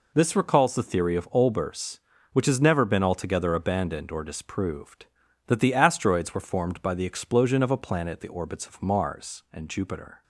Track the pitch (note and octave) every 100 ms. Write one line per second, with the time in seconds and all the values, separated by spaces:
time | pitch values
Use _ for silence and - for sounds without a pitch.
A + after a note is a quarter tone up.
0 | _ D3 E3 G3+ F3+ D3 B2+ - A2+ F#2
1 | F2 F2 - B2+ B2+ G#2+ D2+ - - -
2 | _ _ _ C3+ D3 C3 D3+ D3+ A2+ G2+
3 | F#2+ F#2 F#2 F#2 F2 E2+ E2 F#2 F2+ D#2
4 | D#2 D#2+ D2+ - - - F#2 C#2+ - -
5 | - _ _ _ - A#2 B2+ B2+ E3 -
6 | G#2+ F2 E2 G2 - F#2+ F2 F2 F#2+ F2+
7 | F#2 - - A#2+ B2+ C3 B2+ C3 - F2+
8 | E2+ E2 - F#2 E2 - - - F2+ G2+
9 | D2 - - - _ - D#2+ - F#2+ -
10 | - -